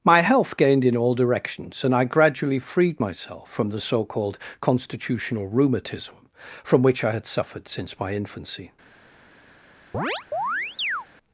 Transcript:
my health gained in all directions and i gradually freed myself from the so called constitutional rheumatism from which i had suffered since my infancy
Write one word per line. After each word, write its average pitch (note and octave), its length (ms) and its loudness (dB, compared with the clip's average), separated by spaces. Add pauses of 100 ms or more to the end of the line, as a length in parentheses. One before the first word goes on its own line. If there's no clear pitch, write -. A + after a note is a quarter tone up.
my E3+ 180 8
health G#3 360 2
gained C#3 260 6
in B2 140 4
all A#2+ 160 2
directions - 720 -2
and C3 100 2
i B2+ 120 4
gradually D3 520 2
freed E3+ 460 0
myself F2 500 -8
from G#2 180 -2
the G#2 120 -6
so A2+ 240 0
called G#2 320 -4 (240)
constitutional A#2+ 920 -2
rheumatism A#2+ 640 0 (480)
from B2+ 200 4
which B2+ 200 4
i A2 80 0
had A2 140 -6
suffered - 420 -6
since - 320 -10
my G2 140 -6
infancy - 580 -8 (2500)